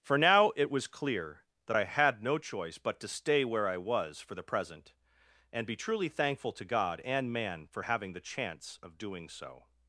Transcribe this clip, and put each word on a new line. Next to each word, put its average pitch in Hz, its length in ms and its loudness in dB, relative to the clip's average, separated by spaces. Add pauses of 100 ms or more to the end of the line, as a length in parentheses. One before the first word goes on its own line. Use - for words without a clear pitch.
For 139 160 2
now 196 380 8
it 147 160 2
was 135 160 0
clear 87 580 -4 (220)
that 117 100 2
I 107 80 6
had 123 400 2
no 139 160 0
choice 87 380 -6
but - 240 -4
to 107 60 -8
stay 147 360 2
where 113 240 2
I 92 100 0
was 90 440 -2
for - 120 -14
the 90 120 -10
present, 85 500 -6 (580)
and 117 140 -4
be 113 100 -4
truly 214 320 -2
thankful 143 460 -2
to - 120 -12
God 90 360 0
and 127 320 -2
man 92 340 -4
for - 160 -8
having 98 300 -2
the 87 160 -12
chance - 560 -8
of 85 160 -20
doing 92 300 -8
so. 65 380 -16 (220)